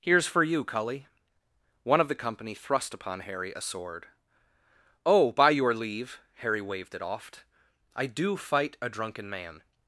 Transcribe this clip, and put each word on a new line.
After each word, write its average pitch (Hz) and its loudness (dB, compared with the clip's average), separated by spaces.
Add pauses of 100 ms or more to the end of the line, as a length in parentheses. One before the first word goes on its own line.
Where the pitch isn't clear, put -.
"Here's 175 4
for - 2
you, 160 0
cully." 117 -4 (760)
One 139 6
of 160 4
the 139 -2
company 110 -8
thrust - -2
upon 95 -10
Harry 92 -8
a - -10
sword. 87 -10 (1000)
"Oh, 165 6
by 143 8
your 135 4
leave," 113 -8 (160)
Harry 107 -2
waved 98 -8
it 87 -8
oft - -8 (540)
"I 135 -2
do 170 -2
fight 147 -2
a 123 -4
drunken 107 -8
man." 87 -12 (260)